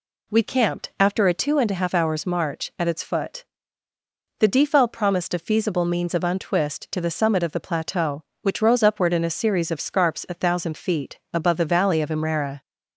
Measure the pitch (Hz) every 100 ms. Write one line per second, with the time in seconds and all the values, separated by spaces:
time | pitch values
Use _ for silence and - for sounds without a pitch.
0 | _ _ _ 220 220 254 202 147 - _
1 | 196 226 190 175 - 302 226 180 180 180
2 | 160 156 - 175 151 143 - - 170 165
3 | - 165 147 - _ _ _ _ _ _
4 | _ _ _ _ 214 254 285 294 247 -
5 | 202 190 - 175 - 220 208 180 175 175
6 | 175 170 175 185 - 185 151 - - 190
7 | 170 - 220 190 160 165 - 165 160 185
8 | 160 143 _ _ 202 - 214 240 214 -
9 | 175 170 165 - 220 190 170 160 - 196
10 | 170 - - 175 180 175 165 156 - 160
11 | 139 - _ 165 170 165 156 175 196 160
12 | 151 156 156 156 143 139 _ _ _